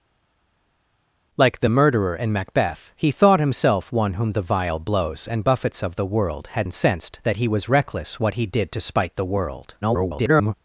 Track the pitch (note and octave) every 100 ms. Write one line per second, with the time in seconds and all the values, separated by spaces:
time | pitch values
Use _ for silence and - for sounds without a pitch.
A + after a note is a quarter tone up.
0 | _ _ _ _ _ _ _ _ _ _
1 | _ _ _ - B2+ - A#2 B2 D3 A#2+
2 | F#2 E2+ A2+ G2+ F#2 - F#2 D#2 - _
3 | D#3 - G3+ F#3 D3 A#2+ C#3 G2 - A#2
4 | G#2 F2+ A2+ G#2 F2 G2 F2+ D#2+ E2+ G2+
5 | D#2+ D2 - A#2 G#2 B2+ B2 - F#2+ F2
6 | G2 A2 F#2 C#2+ - - G2 - D3+ F2
7 | - - A#2 G2+ A#2 G#2+ G#2+ C#3 - F#2+
8 | D#2 - A2 A#2 A2 A#2 F#2+ - - -
9 | F2+ - F#2+ G2 E2 B1 - - A2 A2+
10 | F#2 D#2 A2+ D#3 G#2 G2+